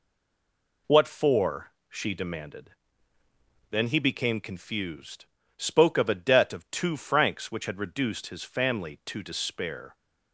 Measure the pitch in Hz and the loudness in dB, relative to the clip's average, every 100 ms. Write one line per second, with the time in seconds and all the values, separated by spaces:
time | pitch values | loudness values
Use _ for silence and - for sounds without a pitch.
0 | _ _ _ _ _ _ _ _ - 151 | _ _ _ _ _ _ _ _ 6 6
1 | 151 - 151 120 87 71 - _ _ - | 6 0 4 4 2 -2 -12 _ _ -6
2 | 110 90 90 82 76 67 69 _ _ _ | -6 -4 -6 -6 -10 -16 -20 _ _ _
3 | _ _ _ _ _ _ _ 104 117 151 | _ _ _ _ _ _ _ -2 0 0
4 | 135 - 120 113 - 92 - 107 92 73 | 0 0 -2 -2 -6 -12 -8 -6 -6 -10
5 | - - - _ _ _ - - 165 143 | -16 -20 -20 _ _ _ 0 6 6 4
6 | 113 95 87 131 104 90 _ - 175 151 | 0 -2 4 6 4 -4 _ -4 -4 -4
7 | - 143 127 85 - 113 - 95 98 135 | 0 2 2 -2 -10 -8 -8 -6 -8 -4
8 | 123 98 - 85 - - 131 113 82 73 | -4 -4 -10 -12 -10 -2 -2 -2 -6 -12
9 | - 110 87 80 - - 87 65 67 - | -12 -10 -8 -8 -8 -6 -8 -8 -14 -20
10 | _ _ _ | _ _ _